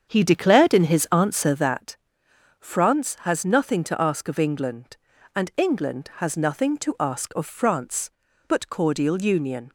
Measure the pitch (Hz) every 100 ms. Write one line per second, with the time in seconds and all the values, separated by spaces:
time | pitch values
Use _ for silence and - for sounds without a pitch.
0 | _ 220 180 175 185 220 339 196 165 165
1 | - 165 202 - 151 143 143 123 - -
2 | _ _ _ _ _ _ - 185 180 294
3 | 269 - 180 170 185 254 - 196 156 -
4 | 160 143 - 151 151 143 131 117 123 -
5 | _ _ - 202 185 - 370 247 139 127
6 | - - 165 165 156 147 269 294 - -
7 | 143 123 - - 147 - 233 160 123 -
8 | - _ _ _ _ 320 - - 160 147
9 | 147 185 208 185 139 123 120